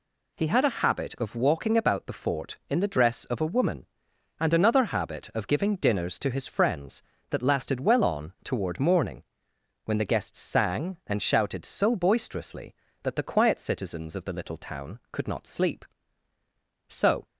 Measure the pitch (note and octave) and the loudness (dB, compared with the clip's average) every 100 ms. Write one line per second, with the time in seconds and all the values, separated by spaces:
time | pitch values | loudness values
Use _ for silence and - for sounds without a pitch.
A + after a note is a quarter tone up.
0 | _ _ _ - D#3 A3 C4+ - D3 G#2+ | _ _ _ -2 2 2 2 0 0 0
1 | D#2 - A2 A#2+ C3 D#3+ A3 A3+ B2+ G2 | -4 -4 -4 2 2 2 2 2 2 0
2 | - - G#2+ D#2+ D#2+ - _ D#3 G3+ C3 | -4 -4 -2 -2 -6 -14 _ -2 0 4
3 | A#2+ - - A#2+ D#3+ A3 G3 D2 - _ | 2 2 -4 -2 0 0 0 -4 -12 _
4 | _ _ _ _ D#3 E3 G3+ C4 A3 G2+ | _ _ _ _ 2 4 6 4 2 -2
5 | E2 D2+ - A2+ G2+ C#3+ G3+ G3 C3 G2 | -2 -6 -6 -6 -2 0 0 2 2 2
6 | F2 - C#3 B2+ - - E3+ D#2 C#2 - | 0 -2 -2 -2 -4 0 0 0 -6 -10
7 | _ _ _ C#3+ B2+ C#3 - B2+ D3+ B3 | _ _ _ -2 0 0 0 0 4 4
8 | B2 D2+ D#2+ _ - A#2+ F#2 - D3 F3+ | 4 0 -8 _ -4 -2 -2 0 2 2
9 | G2+ A#1+ _ _ _ _ _ _ - G#2+ | 2 -6 _ _ _ _ _ _ -2 0
10 | G#2+ A2 - - - C3 G2+ F#2+ E3+ F3+ | 2 0 0 -6 0 2 2 0 -4 -8
11 | - G#2 - A#2+ G#2 F#2 - - G#3+ A3 | -4 -2 2 2 0 -4 -6 0 0 2
12 | F3 A#3 - F2 - C#2+ G#1 _ _ _ | 2 2 0 -6 -6 -10 -14 _ _ _
13 | C3 - - - A#3 - - G2 F#2 E2 | -4 -4 0 2 4 2 -2 -2 -2 -4
14 | D#2+ F#2+ F#2+ F2 - E2 - C#2+ C#2+ G#2+ | -6 -6 -6 -6 -6 -8 -8 -8 -8 -12
15 | _ - - E2 - - F3+ - - _ | _ -6 -4 -6 -6 -2 -2 -2 -16 _
16 | _ _ _ _ _ _ _ _ _ - | _ _ _ _ _ _ _ _ _ 2
17 | G3 E2 - | 2 2 -4